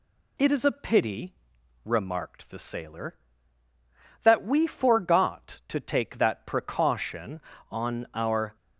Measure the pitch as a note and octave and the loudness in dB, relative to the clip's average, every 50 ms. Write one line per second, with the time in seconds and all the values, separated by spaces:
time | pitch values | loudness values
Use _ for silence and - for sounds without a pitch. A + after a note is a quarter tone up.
0 | _ _ _ _ _ _ _ - C4 C#4+ C#4+ B3+ - C#4+ - _ - - A3+ G3+ | _ _ _ _ _ _ _ 0 2 2 2 2 2 0 0 _ -4 2 2 2
1 | B2+ A2 G2 G2+ F3+ F#3 _ _ _ _ _ _ _ _ _ _ _ G#2+ A#2 A2 | 2 2 -6 -6 -10 -12 _ _ _ _ _ _ _ _ _ _ _ 0 0 0
2 | G2 F#2 F#2 F2+ D#2+ - - - - _ - F#2 - - - F2+ D#2+ D#2 D#2 E2+ | 0 0 -4 -4 -4 -8 -14 -20 -20 _ -14 -14 -12 -10 -10 -10 -10 -10 -12 -10
3 | G#2+ E3 _ _ _ _ _ _ _ _ _ _ _ _ _ _ _ _ _ _ | -10 -12 _ _ _ _ _ _ _ _ _ _ _ _ _ _ _ _ _ _
4 | - - - _ _ A3 A3+ F#3 D#3 G3+ C4+ D4+ E4 D#4 - - - B3+ A3+ A3 | -20 -20 -20 _ _ 4 4 6 2 -2 0 0 0 0 -2 0 4 4 4 4
5 | F#3 E3+ E3+ F#3 F#3 F2 E2+ - _ - - - _ - - D3 - - - C3 | 4 2 4 4 4 0 -2 -8 _ -18 -18 -18 _ -8 -8 -6 -6 -2 -2 -2
6 | A#2 _ - A#2 A#2+ A2+ - _ _ - - C3 - - - - E3 D3 B2 A2 | -2 _ -2 0 0 0 0 _ _ -6 -6 -4 -4 -4 -2 0 2 2 2 0
7 | - - - E2 E2+ - D3+ D#3+ _ - - - - _ - A2+ A#2 A#2+ A#2+ A#2+ | -4 -10 -10 -10 -10 -12 -12 -14 _ -20 -20 -20 -16 _ -6 -4 -4 -2 -4 -4
8 | A#2+ - - A2+ A2+ A2+ A2 A2 A2 G#2+ - _ _ _ _ | -8 -6 -4 -2 0 0 0 0 -2 -4 -8 _ _ _ _